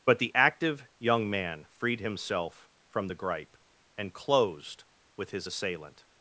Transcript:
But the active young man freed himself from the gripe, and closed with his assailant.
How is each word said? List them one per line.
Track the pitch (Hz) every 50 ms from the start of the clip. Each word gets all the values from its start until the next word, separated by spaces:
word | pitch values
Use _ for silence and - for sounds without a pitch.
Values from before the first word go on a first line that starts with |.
| _
But | 131 123 -
the | 123 110 -
active | 127 131 151 - _ 165 160 147 139 127 - _ _
young | 120 117 117 117 110 101
man | 101 98 92 85 80 76 73 -
freed | _ _ - 120 120 113
himself | 120 110 104 90 - - 104 90 85 80 - - - _ _ _ _ _
from | - 113 98
the | 92 92
gripe, | - 98 92 85 80 76 _ - _ _ _ _ _ _ _ _
and | - 104 95 -
closed | - - - 139 135 117 95 80 73 - - - - - _ _ _ _ _ _
with | - 95 -
his | - 98 87
assailant. | 92 - - - 95 87 80 76 73 71 - - _ _ _